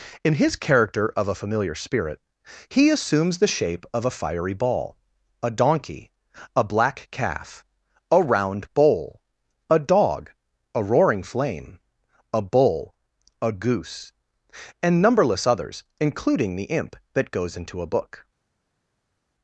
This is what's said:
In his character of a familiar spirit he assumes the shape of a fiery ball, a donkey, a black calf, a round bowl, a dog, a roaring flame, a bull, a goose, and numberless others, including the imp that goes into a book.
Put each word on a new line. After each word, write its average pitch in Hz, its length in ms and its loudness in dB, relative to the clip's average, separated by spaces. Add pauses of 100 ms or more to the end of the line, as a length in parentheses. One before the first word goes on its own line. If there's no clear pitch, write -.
(240)
In 156 100 2
his 240 220 2
character 110 540 2
of 104 180 -2
a 95 80 -2
familiar 104 400 -4
spirit 80 440 -4 (500)
he 285 200 4
assumes 175 480 0
the 208 80 2
shape 87 480 -4
of 117 100 -2
a 127 60 0
fiery 87 460 -4
ball, 107 420 -4 (460)
a 120 80 -2
donkey, 120 580 0 (460)
a 123 80 4
black 110 480 0
calf, 90 520 -6 (460)
a 170 100 6
round 101 540 0
bowl, 123 480 2 (480)
a 160 80 6
dog, 139 540 0 (420)
a 117 100 0
roaring 117 380 2
flame, 95 580 -6 (540)
a 110 80 0
bull, 104 540 2 (480)
a 117 80 0
goose, 104 600 -6 (720)
and 175 220 4
numberless 196 420 4
others, 113 380 0 (160)
including 151 560 0
the 98 100 -6
imp 143 300 -6 (180)
that 131 160 -2
goes 90 260 -4
into 90 240 -8
a 85 80 -6
book. - 380 -6 (1200)